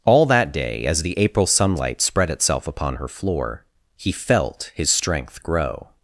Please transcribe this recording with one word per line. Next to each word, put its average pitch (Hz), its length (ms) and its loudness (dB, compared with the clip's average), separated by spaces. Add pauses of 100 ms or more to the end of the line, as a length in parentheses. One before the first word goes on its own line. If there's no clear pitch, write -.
All 139 220 6
that 120 260 2
day, 58 340 -4
as 78 180 0
the 87 140 -4
April 104 280 2
sunlight 80 560 0
spread 90 300 0
itself - 360 -2
upon 71 280 -4
her 65 140 -8
floor, 69 580 -4 (320)
he 98 140 -4
felt - 640 -2
his 76 160 -4
strength - 520 -4
grow. 80 480 -4 (140)